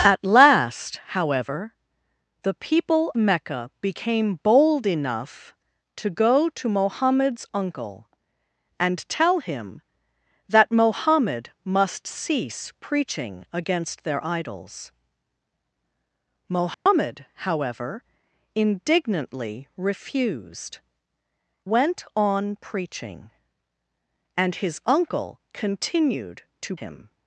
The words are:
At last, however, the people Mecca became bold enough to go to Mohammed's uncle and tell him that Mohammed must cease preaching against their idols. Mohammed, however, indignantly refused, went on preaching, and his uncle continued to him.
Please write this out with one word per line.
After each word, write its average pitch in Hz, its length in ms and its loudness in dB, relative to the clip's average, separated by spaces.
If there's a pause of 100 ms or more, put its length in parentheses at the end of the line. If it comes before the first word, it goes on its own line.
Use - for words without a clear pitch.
At 202 220 4
last, 202 720 6 (100)
however, 151 640 -2 (680)
the 190 140 -2
people 320 600 2
Mecca 165 540 0 (100)
became 214 640 -2
bold 269 420 6
enough 139 680 -4 (420)
to - 140 -4
go 254 400 2
to - 180 -6
Mohammed's 262 880 0
uncle 120 560 -6 (680)
and 180 300 -2
tell 349 320 2
him 123 400 -8 (680)
that 220 200 6
Mohammed 226 840 2 (120)
must 190 420 0
cease - 760 -6
preaching 120 720 -6
against 170 500 -4
their 143 180 -2
idols. 131 680 -8 (1600)
Mohammed, 175 720 0 (240)
however, 147 560 -4 (500)
indignantly 180 1200 -2
refused, 190 1040 -6 (880)
went 262 340 2 (140)
on 202 380 0
preaching, 107 720 -10 (1040)
and 180 200 0
his 170 320 -4
uncle 165 520 0 (140)
continued 196 880 -2 (200)
to - 140 -8
him. 80 360 -14 (160)